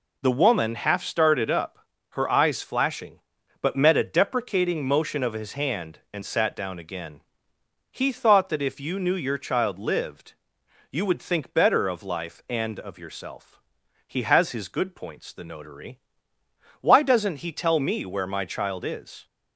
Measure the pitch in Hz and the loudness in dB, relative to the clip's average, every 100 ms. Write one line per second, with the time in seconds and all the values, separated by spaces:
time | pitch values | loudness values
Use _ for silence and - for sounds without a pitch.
0 | _ _ 131 123 196 220 113 113 151 180 | _ _ 0 4 4 4 0 0 0 0
1 | - - 160 147 117 165 87 _ _ _ | -2 2 4 4 2 0 -4 _ _ _
2 | _ - 131 127 156 131 - 123 147 - | _ -4 0 2 2 0 -4 -2 -2 -4
3 | 82 76 _ _ _ _ 135 135 147 143 | -14 -16 _ _ _ _ -2 6 6 6
4 | 98 247 - 247 240 190 180 165 131 143 | 2 2 2 0 -2 0 0 -2 0 0
5 | 151 147 127 110 107 139 143 101 80 - | 0 -2 -2 -4 -8 -4 -4 -4 -8 -14
6 | _ 104 98 120 107 - 98 90 82 92 | _ -12 -4 0 0 -2 -8 -8 -8 -10
7 | 80 73 _ _ _ _ _ _ _ - | -10 -14 _ _ _ _ _ _ _ -4
8 | 269 240 226 202 185 151 139 - 139 190 | -4 2 6 6 6 -2 -2 -4 -6 -2
9 | 180 190 131 139 - 127 110 98 117 180 | -2 -2 -2 -4 -2 0 0 -2 -2 -2
10 | 82 73 - _ _ _ _ _ _ 143 | -4 -10 -20 _ _ _ _ _ _ -4
11 | 202 156 - 170 - 160 196 165 95 87 | 0 -2 0 -2 0 2 4 4 0 -2
12 | 98 85 85 - - 120 113 104 101 90 | -4 -4 -4 -12 -6 -4 -4 -6 -10 -12
13 | 85 - 85 65 _ _ _ _ _ _ | -14 -12 -12 -14 _ _ _ _ _ _
14 | _ 131 110 151 180 117 95 - 190 - | _ -6 4 4 4 -6 -6 -4 -6 -6
15 | 87 73 - - 82 80 76 71 90 131 | -12 -12 -16 -14 -12 -12 -12 -14 -14 -16
16 | _ _ _ _ _ _ _ _ 139 247 | _ _ _ _ _ _ _ _ 6 6
17 | 269 240 196 143 170 - 170 160 139 220 | 6 2 2 -4 -8 -2 0 2 0 -4
18 | 95 98 95 98 95 - 101 92 127 143 | -4 -4 -2 -4 -4 -4 -4 -4 -6 -8
19 | - - - _ _ | -12 -20 -20 _ _